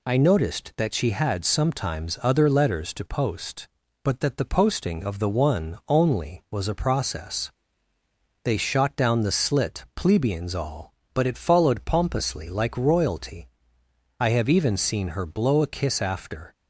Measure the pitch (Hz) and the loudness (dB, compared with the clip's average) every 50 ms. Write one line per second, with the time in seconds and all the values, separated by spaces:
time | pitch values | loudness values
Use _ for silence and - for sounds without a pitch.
0 | _ 127 123 131 139 170 196 196 127 95 - - - - - - 110 110 - - | _ 2 2 4 6 6 6 4 2 0 -2 -8 -10 -10 -6 -4 -4 -4 -2 0
1 | - 117 104 101 156 139 101 90 85 - - - 151 165 - - - 87 80 78 | 0 0 0 0 0 0 0 0 0 0 2 2 2 0 0 -2 -4 -4 -4 -4
2 | 82 82 - - - 123 135 151 151 147 135 143 147 127 92 78 78 - - - | -4 -6 -6 -2 0 0 4 4 4 4 4 4 2 2 0 -2 -4 -8 -8 -8
3 | - _ - - 139 104 - - - - - - - _ _ _ _ _ _ _ | -8 _ -2 -2 -2 -2 -4 -6 -10 -12 -12 -14 -18 _ _ _ _ _ _ _
4 | _ 139 127 - - 143 - - 135 - - - 202 220 - - - 92 85 82 | _ -2 -2 0 -2 -4 -2 -2 -4 0 2 4 4 4 2 -2 -4 -4 -6 -4
5 | 98 104 98 101 107 101 101 117 139 151 120 85 80 80 80 - _ - 143 156 | -4 -6 -4 -2 -2 0 2 2 2 2 2 0 -4 -6 -8 -12 _ 2 2 4
6 | 170 165 127 90 76 76 87 - _ _ - 101 95 104 101 - - 131 131 139 | 4 4 2 0 -2 -6 -12 -16 _ _ -4 -4 -2 -2 -4 -2 0 0 0 0
7 | 131 - - - - - - - - - _ _ _ _ _ _ _ _ _ _ | -2 -4 -6 -8 -10 -8 -8 -8 -8 -10 _ _ _ _ _ _ _ _ _ _
8 | _ _ _ _ _ _ _ _ _ 127 110 101 - - - 139 135 139 _ - | _ _ _ _ _ _ _ _ _ -4 -2 -2 -4 -2 0 0 0 0 _ 0
9 | 131 117 117 117 107 101 - - - - 143 143 113 - _ - - _ _ - | 2 2 2 2 0 0 0 -2 -2 0 2 0 0 0 _ -14 -18 _ _ -2
10 | - 175 208 190 139 113 90 82 87 82 87 87 80 78 76 73 - - _ _ | 2 4 4 4 2 0 -2 -2 -6 -4 -4 -4 -6 -6 -10 -12 -16 -18 _ _
11 | _ _ _ 131 127 127 123 - - - 170 175 170 143 120 104 - - - 165 | _ _ _ 0 0 0 -2 -4 2 4 4 6 6 4 2 0 0 0 2 2
12 | 175 175 - 104 - - - 76 78 85 90 101 113 117 - 123 123 143 160 175 | 2 0 -2 -2 -4 -4 -6 -8 -10 -6 -2 -2 -2 -2 -2 0 2 2 4 4
13 | 170 117 85 78 - - - 87 - - _ _ _ _ _ _ _ _ _ _ | 2 0 -2 -4 -8 -12 -12 -14 -16 -18 _ _ _ _ _ _ _ _ _ _
14 | _ _ _ _ 123 113 117 120 110 120 160 185 160 123 101 92 - - 113 104 | _ _ _ _ 0 2 2 2 4 4 2 4 4 2 0 0 0 0 0 -2
15 | 95 87 80 98 92 80 - 110 113 131 143 151 151 143 - - 139 135 - - | -2 -2 -4 -6 -6 -4 -4 -2 0 2 4 2 2 0 -2 -4 -2 -2 -2 -2
16 | 107 92 95 - - - - 78 82 - _ _ _ | -2 -2 -2 -4 -6 -12 -12 -12 -14 -18 _ _ _